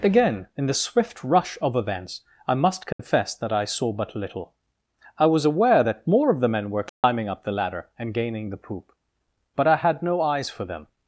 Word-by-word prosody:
Again, 200 - +4
in 140 - -2
the 135 - +1
swift 235 - 0
rush 175 +7 +2
of 135 -3 0
events, 100 -6 -4 0.3
I - - +3
must 185 +7 +1
confess - - -1
that 115 -1 -5
I 105 -1 +1
saw 115 +3 -2
but 105 0 -6
little. 100 -4 -8 0.7
I 155 - +7
was 160 -1 +3
aware 185 - +6
that 110 -2 -2
more 245 - +5
of - - +1
the 125 -1 +3
men 105 -2 -2
were 105 0 -2
climbing 120 -4 0
up 95 - -7
the 105 - -4
ladder 90 -4 -4
and 115 -2 -7
gaining 115 -3 -4
the 100 - -9
poop, - - -13 0.6
but 140 - +2
I 160 - +8
had 160 0 +1
no 175 0 0
eyes 145 -3 0
for 100 - -8
them. 85 -5 -11
125 Hz, 210 wpm, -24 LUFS, 105-160 Hz, 0.7 s, I